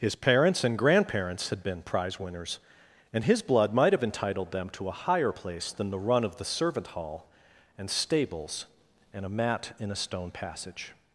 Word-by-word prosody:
His 105 -5 +1
parents 140 +8 +5
and 115 -3 +1
grandparents 110 - +3
had - - -4
been 90 -3 -5
prize 90 0 -3
winners, 90 -3 -7 0.6
and 110 0 0
his 220 - +4
blood 105 - +4
might 160 +10 +6
have 195 - +4
entitled 100 -5 -2
them 95 0 -5
to 95 - -8
a - - -3
higher 180 - +1
place 85 -2 -7
than 100 +2 -4
the 95 - -4
run 120 +4 +3
of 100 -6 -3
the - - -9
servant' 170 +1 -1
hall 80 -3 -10 0.5
and 100 - -8
stables 120 - 0 0.5
and 95 -1 -9
a - - -7
mat 115 +3 -1
in 105 -2 -6
a 100 - -5
stone 90 -2 -4
passage. - - -9
100 Hz, 190 wpm, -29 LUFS, 90-125 Hz, 0.6 s, might